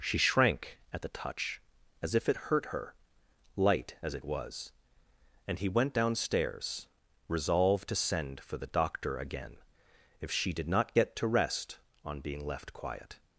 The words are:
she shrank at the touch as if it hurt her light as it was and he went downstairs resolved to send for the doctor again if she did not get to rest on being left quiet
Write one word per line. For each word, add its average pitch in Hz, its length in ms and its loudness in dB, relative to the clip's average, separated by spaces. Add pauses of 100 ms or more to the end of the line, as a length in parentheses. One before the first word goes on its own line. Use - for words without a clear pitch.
she - 160 -2
shrank - 600 4 (120)
at - 120 -6
the - 80 -6
touch - 500 -8 (420)
as - 120 -2
if 113 140 4
it 135 80 2 (120)
hurt 151 180 2
her - 280 -6 (640)
light 95 460 4
as 78 120 -4
it 67 100 -6
was 67 480 -6 (760)
and 95 140 -4
he 101 80 0
went 120 280 2
downstairs 107 960 0 (400)
resolved 87 640 4
to 104 60 -2
send 73 440 -2
for - 180 -8
the 64 100 -6
doctor 76 500 0
again 65 400 -8 (640)
if 80 100 -6
she - 220 -2
did 80 140 -4
not 98 280 2
get 113 240 4
to 117 100 -2
rest - 520 0 (260)
on 73 160 -6
being 73 240 -6
left 71 280 -6
quiet - 460 -10 (200)